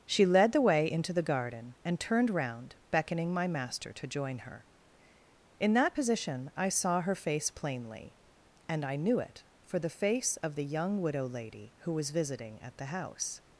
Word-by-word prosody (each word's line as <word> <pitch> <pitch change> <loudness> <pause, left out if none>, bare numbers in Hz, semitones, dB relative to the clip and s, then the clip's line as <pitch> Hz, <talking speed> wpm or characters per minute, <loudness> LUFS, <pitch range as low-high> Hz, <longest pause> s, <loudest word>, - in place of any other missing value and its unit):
"She 200 - +6
led 190 +4 +8
the 300 - +5
way 160 - +5
into 165 +2 -2
the 175 -1 +2
garden, 120 -5 -3
and 175 0 -1
turned 235 +1 +3
round, 125 - -4
beckoning 165 +2 +1
my 180 0 0
master 130 -8 -4
to 145 - -10
join 135 -1 -4
her. - - -15 0.9
In 205 +2 +4
that 285 +8 +5
position 190 - -1
I 190 - +1
saw 180 -1 +3
her 195 +2 0
face 155 -4 0
plainly, 125 -7 -8 0.5
and 160 -3 -2
I 135 0 -3
knew 225 +12 +2
it - - -10 0.2
for 180 - -3
the 170 0 -3
face 215 +9 +1
of 160 -2 -5
the 145 -1 -4
young 165 +7 -1
widow 145 -6 -1
lady 115 -2 -11
who 170 - -4
was 155 -3 -2
visiting 130 -9 -4
at 125 +1 -15
the 135 - -8
house. 180 +3 -5
160 Hz, 185 wpm, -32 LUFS, 135-185 Hz, 0.9 s, led